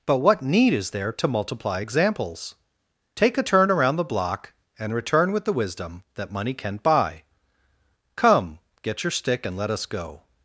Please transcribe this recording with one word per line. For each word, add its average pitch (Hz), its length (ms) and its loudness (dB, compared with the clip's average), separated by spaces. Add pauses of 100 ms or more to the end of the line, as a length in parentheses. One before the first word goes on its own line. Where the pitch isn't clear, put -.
But 143 120 2
what 165 240 4
need 190 320 4
is 101 180 -2
there 101 220 -4
to - 140 -2
multiply 107 540 -2
examples? 110 760 -2 (600)
Take 240 220 2
a 269 60 0
turn 190 280 4
around 151 260 2
the 170 80 -2
block 98 500 -4 (240)
and 110 160 -4
return 156 380 2
with 208 120 -4
the 214 80 -2
wisdom 92 520 -6 (100)
that 95 180 -8
money 104 220 -4
can 101 200 -6
not 104 100 -10
buy. 101 400 2 (880)
Come; 113 460 2 (220)
get 107 200 -6
your 175 80 -2
stick - 360 -4
and 110 120 -4
let 104 140 -4
us 107 160 -4
go. 80 400 -10 (180)